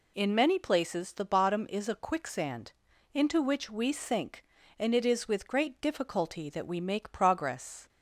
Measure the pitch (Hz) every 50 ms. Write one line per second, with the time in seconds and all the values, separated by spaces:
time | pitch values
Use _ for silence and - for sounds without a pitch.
0 | _ _ _ 202 202 202 208 220 254 320 381 359 - - 202 175 170 - - 175
1 | 185 - - - 202 - 202 190 190 190 202 214 214 - - 202 202 226 208 _
2 | - - 311 320 - - - 202 160 139 123 117 98 - _ _ _ _ _ _
3 | _ _ _ 285 294 294 - 330 285 262 285 277 - - 220 208 233 262 294 -
4 | - - 254 202 139 - - - _ _ _ _ _ - _ - 214 226 233 240
5 | 226 240 240 233 - - 208 196 - - - 269 311 285 254 _ - 294 302 -
6 | 262 - - 202 165 160 - 175 156 147 - 165 - - 175 170 175 185 196 214
7 | - - - - 196 185 185 180 151 135 123 127 - - - - - _ _ _